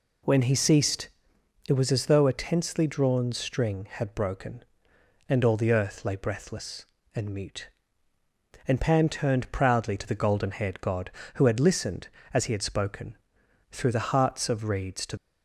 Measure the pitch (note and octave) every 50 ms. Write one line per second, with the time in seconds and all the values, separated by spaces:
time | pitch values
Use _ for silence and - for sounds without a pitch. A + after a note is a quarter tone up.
0 | _ _ _ _ _ - C#3 C3+ B2 B2 C#3 - - - D#3+ D3 C3+ - - -
1 | - - _ _ _ _ _ _ _ _ _ _ _ - C#3+ B2+ C3 B2+ C#3 B2
2 | - - D3+ D3 C#3+ C3+ B2 - - - E3+ F3 E3 - - - D#3+ D3 - C#3
3 | C#3 C3 B2+ B2 B2 B2 A2+ - - - - - A#2+ G#2+ G2 F#2+ G#2+ - - -
4 | A#2+ G2+ _ - G#2+ F#2 F#2+ - - G#2 A#2 B2 - _ _ _ _ _ _ _
5 | _ _ _ _ _ - C#3+ B2+ A#2+ A#2 A2 G#2 A#2 A2+ A#2 A2 G2+ G2 - -
6 | - A2 G2 G2 - A2 G2 - - - A2+ G#2 - - - - - _ _ _
7 | _ _ _ A#2+ G#2 G2+ G2 G2 F#2+ - _ - - - _ _ _ _ _ _
8 | _ _ _ _ _ _ _ _ _ _ - - _ - C3+ B2 - D#3+ D#3+ D#3+
9 | D#3+ D#3 - - - C#3 C3+ B2+ B2+ - - - C#3+ B2+ A#2+ A#2 A2 - G2+ G2
10 | - - A2+ G2+ - G#2 G#2 G2+ - G2 - - A2 F#2+ - - - G#2 F#2 F2+
11 | F#2 - - - - - _ - C#3+ A#2+ A2 A#2+ C3+ F#3 F3 - - G#2+ F2+ -
12 | - - _ - - - - B2+ - - A2+ G2+ - - - G#2+ G2+ G2 - -
13 | G#2 G#2 - _ _ _ _ _ _ _ _ _ _ _ - - - B2+ A2 A2+
14 | G#2+ - - C3+ C3 B2+ - - - - A#2+ G#2+ A2 G#2+ G2+ F#2+ F#2+ F#2 F2+ -
15 | - - - G2+ _ _ _ _